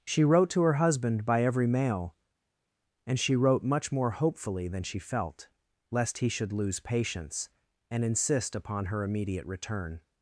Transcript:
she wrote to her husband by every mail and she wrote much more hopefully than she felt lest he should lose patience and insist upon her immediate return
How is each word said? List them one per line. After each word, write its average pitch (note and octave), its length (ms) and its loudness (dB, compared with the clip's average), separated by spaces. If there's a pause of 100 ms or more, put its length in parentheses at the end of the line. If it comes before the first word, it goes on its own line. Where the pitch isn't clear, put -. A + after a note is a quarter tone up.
she - 180 2
wrote E3+ 280 6
to F#3 100 2
her E3 120 6
husband B2 520 2
by A#2 180 4
every B2 240 2
mail A#2+ 480 0 (920)
and B2 140 0
she C3+ 160 2
wrote C3 280 4
much C#3 280 -2
more B2 200 0
hopefully G2 560 -2
than F#2 160 -4
she - 160 -6
felt F#2+ 480 -6 (440)
lest A#2+ 260 -2
he A#2+ 120 0
should G#2 220 -4
lose G#2 280 -2
patience A2+ 720 -4 (400)
and A#2 140 -2
insist A2+ 520 0
upon G2+ 300 -4
her G#2 180 -2
immediate G2 420 -4
return F2+ 560 -8 (200)